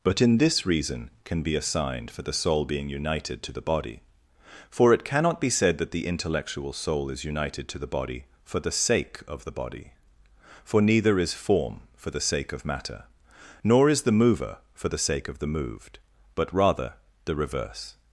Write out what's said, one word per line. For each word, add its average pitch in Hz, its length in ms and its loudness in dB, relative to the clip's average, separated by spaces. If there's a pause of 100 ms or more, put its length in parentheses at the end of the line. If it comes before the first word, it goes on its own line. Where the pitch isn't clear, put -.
But 95 180 2
in 120 160 6
this 156 280 2
reason 69 460 -2 (140)
can 82 180 -2
be 78 120 -2
assigned 67 540 -4
for - 140 -14
the 73 100 -6
soul 78 320 0
being 71 240 -4
united 71 540 -6
to - 80 -12
the - 100 -10
body. 73 400 -4 (680)
For 120 240 6
it - 120 2
cannot 156 340 0
be 135 100 0
said 90 280 2
that - 140 -4
the 85 160 -4
intellectual 78 680 -4
soul 71 360 -4
is 67 160 -8
united 73 440 -4
to - 100 -12
the 69 80 -8
body 64 380 -6 (180)
for - 160 -6
the - 120 -4
sake - 560 0
of - 180 -12
the - 60 -8
body: - 400 -10 (720)
for 107 180 2
neither 107 380 4
is 85 160 0
form 67 460 0 (140)
for - 140 -10
the 71 120 -6
sake 71 300 -4
of - 140 -10
matter, 65 380 -8 (580)
nor 127 280 6
is 147 140 2
the 117 100 4
mover 107 460 4 (140)
for - 140 -8
the 85 100 -2
sake 73 300 -2
of 69 120 -12
the 76 120 -4
moved, 64 480 -6 (340)
but - 200 -2
rather 87 400 2 (320)
the 82 100 -2
reverse. 69 600 -6 (180)